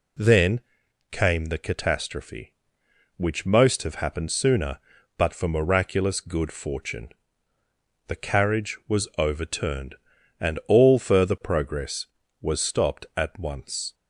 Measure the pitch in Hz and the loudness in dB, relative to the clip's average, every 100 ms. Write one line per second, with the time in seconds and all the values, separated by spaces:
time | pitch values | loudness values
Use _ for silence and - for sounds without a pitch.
0 | _ - 110 107 90 120 _ _ _ _ | _ 0 6 6 6 0 _ _ _ _
1 | _ - 95 85 80 80 - 92 87 78 | _ 0 0 0 -2 -6 -4 -4 -2 -2
2 | - 73 - 60 - _ _ _ _ _ | -4 -10 -10 -16 -16 _ _ _ _ _
3 | _ - 85 76 92 110 131 - 80 - | _ -4 -4 -2 2 6 6 2 -8 -6
4 | 76 - 82 - 135 123 71 65 _ _ | -6 -4 -6 -2 0 0 -2 -8 _ _
5 | _ - 85 - 87 80 78 95 92 98 | _ -2 -2 0 -4 -2 2 0 2 -2
6 | 95 - - 82 78 - 78 67 - 58 | -2 -4 -6 -4 -4 -6 -8 -8 -8 -12
7 | 57 _ _ _ _ _ _ _ _ _ | -14 _ _ _ _ _ _ _ _ _
8 | - - - 101 101 107 107 - - 107 | -12 -10 0 2 2 0 -4 -14 -2 -2
9 | 101 - 78 76 80 - 87 69 67 - | -2 -2 -2 -2 -6 -4 -4 -6 -10 -18
10 | _ _ _ _ 87 78 - 107 131 131 | _ _ _ _ -4 -4 4 6 8 4
11 | - 95 92 101 - 82 71 73 69 - | 4 2 4 -2 -2 -2 -2 -6 -6 -10
12 | - _ _ _ 87 76 - - 80 - | -12 _ _ _ -4 -2 -2 0 0 -2
13 | - - 78 - 82 69 - - - _ | -10 -6 -6 -4 -8 -8 -10 -10 -10 _